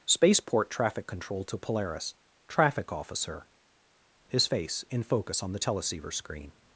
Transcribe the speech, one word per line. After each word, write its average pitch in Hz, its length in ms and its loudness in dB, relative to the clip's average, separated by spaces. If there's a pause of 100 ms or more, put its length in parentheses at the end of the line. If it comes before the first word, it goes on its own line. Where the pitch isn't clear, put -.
"Spaceport - 640 4
traffic 107 380 -2
control 95 360 -6
to - 140 -6
Polaris," 98 580 -2 (320)
traffic - 440 2
officer, - 560 -6 (800)
his 127 180 4
face 90 460 -2
in 123 120 -2
focus 104 400 -2
on 92 100 -4
the 101 80 -4
teleceiver 87 520 -4
screen. - 420 -10 (220)